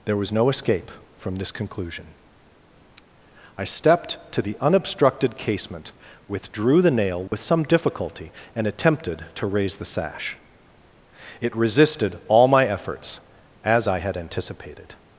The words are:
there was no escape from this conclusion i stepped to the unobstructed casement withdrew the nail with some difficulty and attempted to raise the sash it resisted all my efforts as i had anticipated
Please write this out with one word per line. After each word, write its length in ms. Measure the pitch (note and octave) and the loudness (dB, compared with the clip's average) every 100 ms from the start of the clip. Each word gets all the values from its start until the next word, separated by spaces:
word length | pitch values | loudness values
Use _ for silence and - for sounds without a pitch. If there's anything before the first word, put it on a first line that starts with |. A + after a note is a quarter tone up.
there 120 | - G#2 | -2 -2
was 140 | G2 | 0
no 180 | A2 B2+ | 2 2
escape 400 | C3 - F#2+ - - - _ | 0 0 -2 -2 -20 -20 _
from 180 | G2+ | -8
this 160 | F#2 F#2+ | -6 -8
conclusion 580 | - G2+ - F2 - D#2+ D#2 _ _ _ _ _ _ _ - _ _ _ - - - | -8 -10 -8 -10 -10 -16 -20 _ _ _ _ _ _ _ -20 _ _ _ -20 -20 -10
i 80 | |
stepped 520 | G2 - D3+ E3+ - - - | -8 0 2 2 0 -12 -6
to 100 | - | -4
the 140 | G#2 G#2+ | -4 -2
unobstructed 760 | C#3 F#3 F#3 - C#3 - B2+ - | 2 2 0 2 2 4 -2 -2
casement 540 | - G2+ - E2+ - - - - - | -4 -4 -6 -14 -16 -20 -20 -20 -10
withdrew 520 | G2 - G#2+ A2+ D#3+ | -10 -8 -2 4 6
the 100 | F3+ | 4
nail 300 | A#2+ G2 F2+ | 2 0 -2
with 200 | F#2+ G#2 | -6 -8
some 220 | - E3 | 0 0
difficulty 680 | D3 E3 C3+ - E2+ - E2 - - | 4 2 2 -4 -8 -8 -16 -18 -12
and 100 | A#2 | -4
attempted 600 | G#2+ - E3 D3+ - D#2+ D#2+ | -4 0 0 2 -4 -8 -10
to 120 | - G#2 | -6 -2
raise 280 | G2+ G2 | 0 -2
the 100 | - | -4
sash 520 | - - D#2 - - - _ _ _ _ _ _ _ - - - | -6 -6 -6 -8 -12 -12 _ _ _ _ _ _ _ -20 -20 -6
it 140 | A#2+ | -6
resisted 640 | A2 A2+ G#2 D3+ - G2+ F2+ - | 0 2 6 4 4 -2 -4 4
all 180 | A2 B2+ | 6 8
my 180 | C3+ | 6
efforts 540 | B2 G2 - C#2 - - _ - _ _ | 4 -2 -6 -10 -10 -14 _ -20 _ _
as 240 | G#2+ A#2 G#2+ | 2 2 2
i 120 | F#2 | -2
had 160 | F#2+ | -4
anticipated 800 | F2+ E2 - - E2+ D#2+ D2 E2+ - _ | -6 -8 -8 -8 -12 -16 -18 -20 -20 _